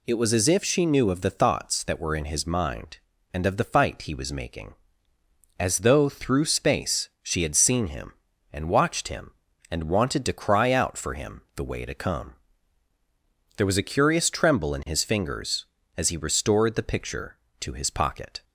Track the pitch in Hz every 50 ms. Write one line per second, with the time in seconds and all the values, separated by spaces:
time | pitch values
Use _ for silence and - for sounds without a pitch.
0 | _ - 117 107 120 107 117 113 104 143 175 202 - - - 196 175 165 143 139
1 | 123 98 90 90 95 95 - _ 131 117 87 - - - - - - - 82 73
2 | 80 78 78 78 73 73 80 76 - 85 85 90 85 71 58 55 - - - _
3 | _ _ _ _ _ _ - - 90 98 95 101 117 - - 143 135 85 - -
4 | - - 76 64 65 69 71 67 - - - - 52 52 - _ _ _ _ _
5 | _ _ _ _ _ _ _ _ _ _ _ - 90 92 - - 92 117 139 151
6 | 143 139 - - - - 131 139 160 - - - - 156 127 73 67 - - -
7 | - - _ _ _ - - 92 82 76 73 - - - 127 123 110 80 71 60
8 | 50 - - _ _ _ _ _ _ _ - 73 78 80 95 127 170 165 - -
9 | - - - - - - _ _ _ _ _ _ _ _ 82 85 80 78 87 101
10 | 123 131 - 151 120 101 - - - - 101 101 117 127 127 131 104 - - -
11 | - - - - 117 - - - _ _ _ - 71 64 64 62 60 60 67 _
12 | - 98 85 64 - 67 - _ _ _ _ _ _ _ _ _ _ _ _ _
13 | _ _ _ _ _ _ _ _ _ _ _ - 107 95 92 98 - - - 139
14 | 143 151 160 170 - - - - - 165 147 104 78 73 71 67 67 - 80 -
15 | - - 113 104 92 71 62 53 - - - - - _ _ _ _ _ _ -
16 | 82 - 87 78 73 78 - - - - 104 107 110 113 110 - - - - -
17 | - - - - - - - _ _ _ _ _ - - 62 67 69 - _ -
18 | 78 67 - - - - _ - _ _